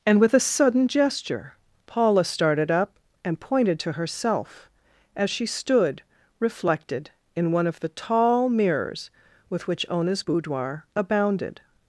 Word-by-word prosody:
And 210 -1 +6
with 225 +2 +6
a 265 - +9
sudden 255 0 +4
gesture 280 +1 -1 0.3
Paula 220 -5 +3
started 155 -1 +1
up 185 +5 0 0.3
and 165 -3 -3
pointed 235 -12 +1
to 165 +1 -4
herself 170 - -4 0.5
as 200 0 0
she 230 +5 -2
stood 245 +3 +1 0.4
reflected 165 - -2 0.2
in 170 0 0
one 170 0 +2
of 165 - -5
the 165 - -4
tall 235 +8 +2
mirrors 215 -6 0 0.4
with 180 -1 -6
which 175 -2 -2
Ona's 175 +3 -1
boudoir 155 -5 -4
abounded. 205 -1 0
195 Hz, 135 wpm, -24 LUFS, 165-230 Hz, 0.5 s, a